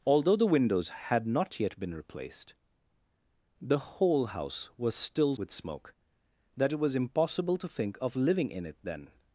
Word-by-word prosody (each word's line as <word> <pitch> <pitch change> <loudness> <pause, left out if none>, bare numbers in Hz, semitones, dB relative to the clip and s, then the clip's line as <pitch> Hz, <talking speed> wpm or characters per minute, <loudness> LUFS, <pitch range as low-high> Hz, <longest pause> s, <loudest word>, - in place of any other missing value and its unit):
Although 150 +8 +6
the 225 +1 +4
windows 115 - +3
had 115 -2 -1
not 115 - -1
yet - - -2
been 90 -3 -6
replaced, 80 -1 -11 1.0
the 145 +6 -2
whole 150 -9 +4
house 90 -9 -6
was 120 -1 -1
still 145 -3 +2
with 100 - -7
smoke - - -7 0.6
that 135 +2 +2
it 155 - -2
was 150 -3 +1
impossible 160 +8 +1
to 180 - -7
think 100 -10 -5
of 130 0 -3
living 170 +7 +2
in 90 -2 -8
it 75 -2 -13
then. 75 -5 -9
130 Hz, 165 wpm, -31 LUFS, 100-155 Hz, 1.0 s, Although